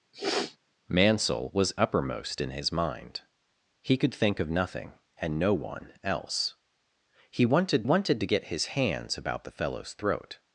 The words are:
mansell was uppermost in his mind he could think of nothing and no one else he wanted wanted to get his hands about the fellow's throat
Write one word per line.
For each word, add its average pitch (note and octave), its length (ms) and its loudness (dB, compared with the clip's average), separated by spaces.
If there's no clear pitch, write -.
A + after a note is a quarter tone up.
mansell F2 640 4
was F#2+ 240 2
uppermost C2+ 640 0
in C2+ 100 -2
his C#2+ 220 -4
mind D2+ 500 -4
he C3 160 2
could C3 160 0
think G#2 240 2
of D#2+ 120 -2
nothing F2 420 -2
and D#2 200 -2
no G2 120 4
one - 380 -4
else - 500 -2
he B2 120 4
wanted C#3+ 400 4
wanted D3 380 2
to G2+ 80 0
get G2 180 2
his D#2+ 220 -4
hands D2+ 500 -2
about B1 280 -6
the - 60 -10
fellow's B1+ 420 -6
throat - 480 -4